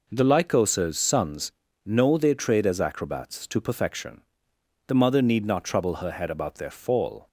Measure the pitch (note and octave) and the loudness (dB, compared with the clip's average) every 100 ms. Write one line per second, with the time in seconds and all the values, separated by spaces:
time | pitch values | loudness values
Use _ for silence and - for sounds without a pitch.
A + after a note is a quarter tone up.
0 | _ A#2 C3 D3 F3 C3+ G#2+ - E2+ D2+ | _ 0 4 4 4 2 2 0 -2 -2
1 | - C3+ D#2+ D2 - _ _ _ - A2 | 0 0 -2 -6 -12 _ _ _ -2 2
2 | C3 D#3 D3+ C#3 - G#2+ G2+ F2+ D#2+ - | 4 4 2 0 2 2 2 0 -2 -4
3 | C#2+ C#2+ B1+ - - A2+ - A#2+ E2+ - | -8 -8 -10 -16 -6 -4 -4 -4 -4 -4
4 | A#1+ A1+ _ _ _ _ _ _ - C3 | -12 -16 _ _ _ _ _ _ 0 4
5 | B2+ C3+ B2 A2+ G#2 F#2 - G2+ F2+ D#2+ | 4 4 4 2 0 -4 0 -2 -2 -4
6 | F2+ F2+ E2+ D#2 D2 - C#2+ - - B2 | -8 -6 -6 -6 -8 -8 -14 -10 -4 -2
7 | D2 G#1+ _ | -2 -8 _